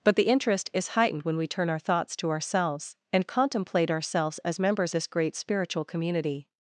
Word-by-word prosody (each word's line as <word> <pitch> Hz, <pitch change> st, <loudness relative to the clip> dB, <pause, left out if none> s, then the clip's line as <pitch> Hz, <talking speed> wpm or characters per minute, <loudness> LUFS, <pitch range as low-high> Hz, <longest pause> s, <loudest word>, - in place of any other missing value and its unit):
But 210 Hz, -1 st, +6 dB
the 210 Hz, -, +4 dB
interest 230 Hz, -7 st, +3 dB
is 185 Hz, -1 st, -1 dB
heightened 225 Hz, -10 st, +2 dB
when 160 Hz, -1 st, -1 dB
we 160 Hz, 0 st, -1 dB
turn 175 Hz, +2 st, -1 dB
our 160 Hz, -1 st, -1 dB
thoughts 170 Hz, +2 st, 0 dB
to 165 Hz, -, -2 dB
ourselves, 155 Hz, -1 st, -1 dB, 0.2 s
and 185 Hz, -1 st, +3 dB
contemplate 205 Hz, -, +1 dB
ourselves 160 Hz, 0 st, -1 dB
as 170 Hz, 0 st, -4 dB
members 190 Hz, -3 st, +1 dB
this 165 Hz, -1 st, -1 dB
great 160 Hz, -2 st, -1 dB
spiritual 180 Hz, -6 st, -2 dB
community. 160 Hz, -4 st, -3 dB
170 Hz, 190 wpm, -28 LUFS, 160-190 Hz, 0.2 s, But